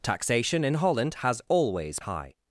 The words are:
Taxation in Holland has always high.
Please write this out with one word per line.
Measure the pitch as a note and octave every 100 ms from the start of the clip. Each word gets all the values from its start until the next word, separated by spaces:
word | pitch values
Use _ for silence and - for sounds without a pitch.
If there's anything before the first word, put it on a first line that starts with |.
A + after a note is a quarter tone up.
Taxation | - F#2+ - A#2+ A#2 E3
in | C#3
Holland | D3+ F#3 B2 C3+
has | - B2+ A#2+ -
always | F3+ C3 F2+ D2+ D2+
high. | - F2 C2+ _ _